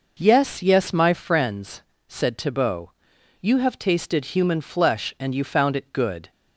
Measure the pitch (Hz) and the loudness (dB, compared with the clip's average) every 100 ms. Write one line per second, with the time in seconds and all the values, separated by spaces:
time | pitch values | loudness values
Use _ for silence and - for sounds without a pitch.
0 | _ _ 185 247 277 - 185 190 - 170 | _ _ 4 4 2 -2 2 4 2 2
1 | 170 175 - 165 123 101 98 - _ _ | 2 2 0 0 0 -4 -12 -18 _ _
2 | _ - 131 117 151 127 123 87 85 _ | _ -4 -4 -2 -6 -2 -2 -4 -10 _
3 | _ _ _ _ 190 254 254 - 196 170 | _ _ _ _ -2 0 0 -2 -2 -2
4 | - 160 - 185 180 160 - 175 165 110 | 0 -4 -2 -2 0 -2 -4 0 0 0
5 | - - 135 131 139 156 143 135 _ - | -8 -8 -6 -4 -2 0 0 -2 _ -4
6 | 117 85 - _ _ | -4 -4 -14 _ _